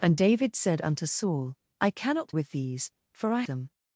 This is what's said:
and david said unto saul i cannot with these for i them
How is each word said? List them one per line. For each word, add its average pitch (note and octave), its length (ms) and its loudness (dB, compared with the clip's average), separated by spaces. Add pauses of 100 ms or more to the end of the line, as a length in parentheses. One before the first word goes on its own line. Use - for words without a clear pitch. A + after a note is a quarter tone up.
and E3+ 140 6
david A3 400 4
said E3 240 0
unto D#3 260 -2
saul C#3 500 -4 (260)
i G3+ 80 2
cannot C#4+ 440 -4
with D#3 200 -2
these C3 400 -6 (220)
for A3 180 -2
i A#3+ 160 0
them C3 240 -8 (260)